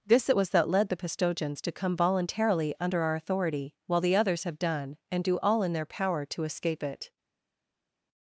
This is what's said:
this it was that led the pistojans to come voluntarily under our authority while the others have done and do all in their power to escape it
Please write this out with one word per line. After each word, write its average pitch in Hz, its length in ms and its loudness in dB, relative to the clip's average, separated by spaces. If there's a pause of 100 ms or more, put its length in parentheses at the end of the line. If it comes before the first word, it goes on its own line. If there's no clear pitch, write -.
this 233 260 4
it 262 80 4
was 196 160 2
that 175 180 4
led 190 220 2
the 175 60 0
pistojans 170 680 -2
to - 80 -4
come 185 260 -2
voluntarily 180 800 2
under 180 220 0
our 160 140 0
authority 160 600 -2 (120)
while 175 140 2
the 180 140 2
others 196 280 0
have 160 160 -6
done 151 380 -4 (140)
and 180 140 -2
do 180 140 0
all 214 240 0
in 175 100 0
their 160 140 -2
power 175 400 -2
to - 160 -6
escape 160 400 -4
it - 280 -8 (1160)